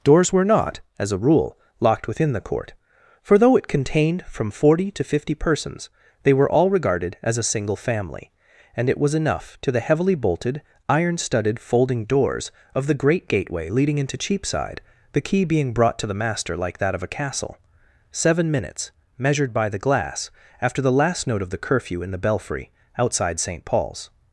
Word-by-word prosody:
Doors 165 +7 +7
were 185 0 +5
not, 220 +1 +2 0.2
as - - -3
a - - 0
rule, - - +3 0.2
locked - - +2
within - - 0
the - - -4
court, - - -7 0.5
for 205 - +7
though 245 +4 +7
it - - +2
contained 155 +5 +1
from 110 - -6
forty 155 - +4
to 150 - -4
fifty 150 +2 -2
persons, - - -3 0.3
they 140 - +7
were 140 +1 +4
all 185 +3 +5
regarded 90 - 0
as 115 +1 -1
a 115 - -2
single 105 -2 0
family, 105 -4 -5 0.4
and 120 +3 0
it - - +2
was 145 0 +1
enough 155 -2 -2
to 140 - 0
the 120 - +1
heavily 170 +9 +2
bolted, 125 - -2 0.3
iron 170 +3 +2
studded 110 -4 0
folding 120 -1 +1
doors 135 +4 0 0.2
of 130 +1 -2
the 155 - +3
great 145 +6 +2
gateway 85 -4 -2
leading 145 - +1
into 135 -2 -3
Cheapside, 200 +8 -3 0.3
the - - +1
key 195 -2 +1
being 155 -8 0
brought 115 0 +2
to - - -3
the 100 - -4
master 105 -4 -3
like 90 0 -5
that 95 -1 -1
of 90 - -8
a - - -7
castle, 140 -2 -5 0.5
seven 165 0 +2
minutes, 140 -4 -4 0.3
measured 140 -1 +1
by 110 -1 +1
the 100 -1 -6
glass, 135 +4 -1 0.3
after 125 +3 0
the 130 -2 +3
last 150 +5 +2
note 110 -6 -1
of 95 - -6
the 95 - -6
curfew 90 0 -2
in 90 +2 -7
the 95 - -6
belfry 105 +2 -3 0.3
outside - - 0
Saint - - -3
Paul's. - - -3
135 Hz, 190 wpm, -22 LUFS, 110-155 Hz, 0.5 s, Doors